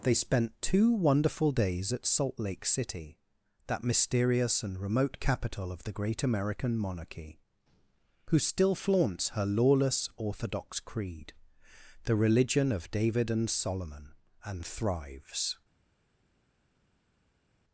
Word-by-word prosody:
They 125 -2 +3
spent 115 -2 +1
two 210 +5 +4
wonderful 155 -4 +3
days 95 -4 -1
at 125 - -3
Salt 135 -4 +2
Lake 100 -5 -6
City, 90 - -2 0.5
that - - -4
mysterious 125 0 +3
and 95 -3 -7
remote 120 +7 0
capital 115 -8 -3
of 90 -1 -12
the 110 - -7
great 110 +6 -4
American 115 0 -1
monarchy, 85 -6 -7 0.9
who 160 - +6
still 190 +5 +3
flaunts 175 - +1
her 100 -2 -3
lawless, 130 +6 +3
orthodox 105 -2 -5
creed 90 -8 -9 0.7
the 115 - +2
religion 125 +6 +4
of 90 -8 -5
David 115 +2 0
and 115 0 0
Solomon 75 -8 -3 0.3
and 95 -4 -9
thrives. 75 - -4
110 Hz, 115 wpm, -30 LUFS, 95-130 Hz, 0.9 s, who